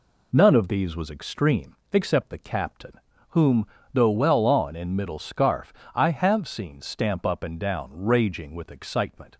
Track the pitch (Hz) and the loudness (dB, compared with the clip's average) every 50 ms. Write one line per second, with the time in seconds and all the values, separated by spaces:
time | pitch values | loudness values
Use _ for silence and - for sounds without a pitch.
0 | _ _ _ _ _ _ - 135 185 214 156 120 98 87 107 98 95 87 78 82 | _ _ _ _ _ _ 4 6 6 8 6 6 4 2 -2 -2 -2 -2 -2 -4
1 | 80 76 76 71 - - - - 143 151 143 90 67 - - _ _ _ - 202 | -6 -8 -8 -12 -12 -12 -4 0 0 2 2 0 -4 -8 -20 _ _ _ 0 0
2 | - - - 131 - _ - - _ - - 104 90 78 _ _ - - - _ | 2 2 0 0 0 _ -14 -14 _ -6 -4 -4 -4 -4 _ _ -18 -18 -18 _
3 | _ _ _ _ _ _ - 165 156 139 123 113 107 - _ _ _ _ - 127 | _ _ _ _ _ _ 2 4 4 6 4 2 0 -2 _ _ _ _ 2 2
4 | 120 110 104 107 135 165 151 120 107 117 143 127 82 71 82 85 87 87 95 98 | 4 4 4 2 2 2 2 4 4 4 2 2 0 -4 -6 -8 -4 -2 -2 -2
5 | 101 90 78 76 - - - - 139 127 80 64 - - - - - - - - | -2 -4 -6 -8 -10 -12 -2 0 2 2 2 -2 -6 -16 -20 -20 -20 -10 -2 0
6 | 135 170 151 - 180 190 214 220 165 - - - 101 78 71 69 - - - - | 0 0 0 0 2 2 2 0 -2 -6 -8 -8 -10 -10 -10 -14 -14 -14 -6 -2
7 | 113 107 98 87 - 101 87 - - 85 82 82 101 98 95 80 65 64 69 85 | -2 -2 -2 -2 -2 -2 -2 -2 -4 -8 -6 -4 -4 -4 -4 -4 -6 -10 -10 -6
8 | 95 110 120 123 117 101 85 - 78 73 78 85 80 - - - - - - 123 | 0 2 2 2 2 0 -2 -6 -12 -10 -10 -10 -10 -12 -14 -16 -14 -6 -4 -4
9 | 104 82 _ - - - - | -4 -4 _ -20 -20 -20 -20